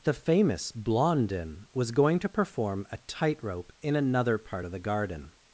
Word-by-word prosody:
The 155 - +3
famous 180 +7 +2
Blondin 110 - 0
was 125 -2 0
going 145 +7 +5
to 200 +2 -2
perform 105 - -2
a - - -7
tightrope 105 - -3
in 145 -1 +1
another 125 -5 +2
part 95 -4 -8
of 90 - -9
the 95 - -7
garden. 90 -7 -4
115 Hz, 165 wpm, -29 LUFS, 95-150 Hz, -, going